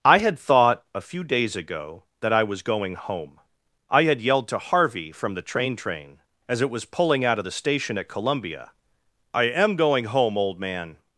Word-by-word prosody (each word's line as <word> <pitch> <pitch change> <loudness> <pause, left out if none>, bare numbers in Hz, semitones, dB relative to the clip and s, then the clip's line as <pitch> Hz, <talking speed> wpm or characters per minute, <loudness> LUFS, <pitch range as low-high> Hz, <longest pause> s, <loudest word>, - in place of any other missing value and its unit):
I - - +10
had 210 -7 0
thought 120 -2 +5
a - - -5
few 180 0 -9
days 120 -9 0
ago - - -9 0.2
that 110 - +1
I 110 0 +5
was 100 -4 -6
going 100 -2 -2
home. 70 -4 -9 0.5
I - - +7
had 150 -7 +2
yelled 130 -1 +2
to - - -2
Harvey 95 - +1
from 100 - -5
the 90 - -7
train 125 0 -2
train 70 -8 -9 0.3
as 125 0 -1
it 140 - +1
was 115 -2 -7
pulling 150 0 +1
out 120 -3 +2
of 105 - -4
the 95 - -9
station 140 -6 -2
at - - -6
Columbia, - - -4 0.6
"I 120 0 +4
am 195 - +3
going 145 -8 +3
home, 110 -2 +1
old 100 -3 -1
man!" 90 -4 -7
120 Hz, 200 wpm, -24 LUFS, 95-140 Hz, 0.6 s, I